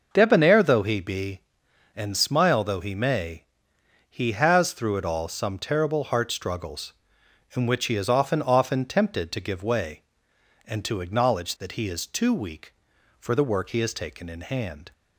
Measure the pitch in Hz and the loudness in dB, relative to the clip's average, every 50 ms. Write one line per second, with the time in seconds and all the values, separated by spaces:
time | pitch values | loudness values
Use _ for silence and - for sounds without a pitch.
0 | _ _ _ 196 220 226 247 180 147 165 202 226 196 147 131 110 95 104 110 101 | _ _ _ 4 6 8 8 6 8 8 8 6 6 6 4 4 4 0 -2 -2
1 | 90 104 95 95 98 98 95 - _ _ _ _ _ _ _ _ _ _ _ 110 | -2 -4 -6 -4 -4 -6 -8 -12 _ _ _ _ _ _ _ _ _ _ _ -8
2 | 107 101 98 - - - 139 156 180 180 147 110 104 98 101 90 82 104 95 98 | -8 -6 -2 -2 -2 0 2 2 4 4 4 2 2 0 -2 -4 -4 -6 -4 -2
3 | 120 135 135 104 85 82 82 - _ _ _ _ _ _ _ _ _ _ _ _ | -2 0 0 -2 -4 -6 -10 -14 _ _ _ _ _ _ _ _ _ _ _ _
4 | _ _ _ - 127 117 104 101 147 160 180 180 170 - - - 120 107 101 98 | _ _ _ -4 -2 -2 0 2 4 6 6 4 4 2 -4 -4 -2 0 0 0
5 | 90 87 82 80 82 87 - - 117 104 98 95 - - 147 151 156 143 156 151 | -2 -2 -2 -2 -4 -6 -6 -4 -4 -4 -4 -6 -6 -4 -2 -2 0 0 -2 -4
6 | 131 - 131 120 117 - - - - 95 90 87 90 78 73 - - - _ _ | -2 0 0 0 0 -2 -6 -6 -4 -6 -6 -4 -8 -10 -10 -12 -14 -14 _ _
7 | _ _ _ _ _ _ _ _ _ _ - 131 123 117 123 120 - - 117 101 | _ _ _ _ _ _ _ _ _ _ -4 -2 2 2 0 0 0 -2 -2 0
8 | 95 107 120 135 143 - 175 156 - 127 127 131 127 - 139 131 131 - - 202 | 2 2 2 2 2 2 0 -2 2 4 4 4 4 2 -2 -4 -4 0 0 0
9 | 220 202 - 98 87 82 - 104 92 - 98 90 98 107 120 110 87 78 73 - | 0 0 -2 -4 -6 -4 -6 -8 -4 -6 -6 -4 -2 -2 -2 -2 -2 -6 -10 -14
10 | _ _ _ _ _ _ _ _ _ _ _ _ _ - 110 107 101 - 113 95 | _ _ _ _ _ _ _ _ _ _ _ _ _ -8 -8 -6 -4 -4 -6 -6
11 | 90 90 101 120 123 127 113 87 87 - - _ 98 90 - - 113 95 87 82 | -6 -2 0 2 2 2 2 0 -4 -8 -10 _ -10 -10 -6 -6 -4 -4 -4 -6
12 | - - - - 233 247 240 165 107 85 78 - - - _ _ _ _ _ _ | -8 -8 -4 -2 0 0 0 -2 -4 -8 -10 -12 -18 -20 _ _ _ _ _ _
13 | _ _ _ _ - - 120 127 147 127 104 92 90 - - 113 113 110 - - | _ _ _ _ -4 -2 0 0 2 2 0 -2 -2 -2 -2 -2 -2 -2 -4 -6
14 | 90 78 - - 87 85 85 85 87 - 135 131 113 90 78 73 76 - _ _ | -10 -10 -10 -12 -12 -12 -12 -12 -10 -6 -6 -6 -6 -6 -10 -14 -18 -20 _ _
15 | _ _ _ | _ _ _